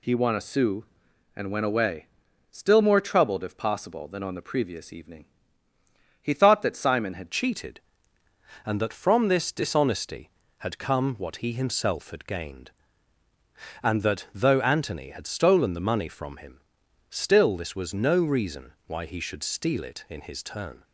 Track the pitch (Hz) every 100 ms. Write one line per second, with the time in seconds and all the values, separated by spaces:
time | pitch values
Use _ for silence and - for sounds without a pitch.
0 | - 120 123 107 - 139 117 98 - _
1 | _ _ _ - 98 104 107 110 110 80
2 | _ _ _ _ _ - - 214 208 202
3 | 202 185 131 95 90 - 110 104 98 85
4 | 73 98 98 90 - 135 95 82 - 85
5 | 82 80 - _ _ _ _ _ _ _
6 | _ _ - 143 202 208 120 - 139 127
7 | 104 90 87 - 254 - 64 - _ _
8 | _ _ _ _ _ - - 104 113 -
9 | 180 233 214 180 - - - 151 143 95
10 | - 62 76 _ _ _ 98 - - 135
11 | 135 113 85 - 120 117 131 - 104 80
12 | - 82 - 95 78 65 64 _ _ _
13 | _ _ _ _ _ _ - - 120 110
14 | 104 101 - 95 127 135 120 156 - 82
15 | 67 71 - - 170 190 113 85 98 113
16 | 80 - 73 71 71 - _ _ _ _
17 | _ - - 202 156 90 87 95 87 98
18 | 123 180 160 135 98 71 62 _ - 82
19 | 85 90 - 73 - - 165 120 64 -
20 | - 76 - 71 - 107 90 58 _